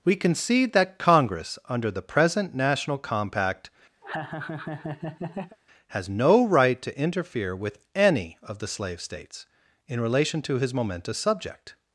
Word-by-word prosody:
We 180 +2 +4
concede 225 - +2
that 190 -1 +4
Congress, 130 - +4
under 120 -3 -2
the - - -7
present 170 +3 +2
national 140 +2 0
compact, 105 -6 -3 2.2
has 100 -4 -6
no 130 - +6
right 130 - +5
to - - -9
interfere 160 - -3
with 105 +2 -7 0.2
any 155 - +3
of 110 -2 -12
the 105 - -7
slave 90 -4 -6
States, - - -12 0.4
in 120 - -5
relation 140 +7 +1
to 135 -2 -2
his 130 -1 -1
momentous 110 -5 -4
subject. 215 0 -3
130 Hz, 130 wpm, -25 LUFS, 105-175 Hz, 2.2 s, no